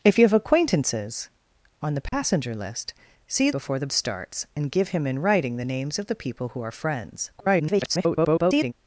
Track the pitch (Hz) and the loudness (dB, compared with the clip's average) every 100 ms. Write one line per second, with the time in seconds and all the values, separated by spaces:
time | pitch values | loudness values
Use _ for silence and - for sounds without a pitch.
0 | 214 214 226 214 - 320 330 160 131 113 | 4 6 6 6 4 2 4 2 0 -4
1 | 104 - - _ _ _ _ _ 151 143 | -6 -10 -14 _ _ _ _ _ -4 -4
2 | - 277 269 175 123 110 98 107 - _ | -4 -4 0 -2 -2 -8 -8 -8 -12 _
3 | - _ _ - 269 139 - 135 139 - | -20 _ _ 0 0 0 -4 -4 -2 -4
4 | - 92 - - - - 143 185 190 175 | -4 -6 -8 -12 -10 -6 -2 0 0 0
5 | 139 131 180 202 135 120 127 131 139 - | -2 0 2 2 0 -4 -4 -4 -4 -6
6 | 202 220 131 - 123 127 113 - 160 135 | -6 -6 -6 -6 -8 -6 -8 -6 -4 -4
7 | 85 - - - 196 190 151 196 - 175 | -8 -10 -12 -4 2 2 2 0 0 0
8 | 175 156 165 165 170 285 123 - | 0 2 2 4 4 2 0 -6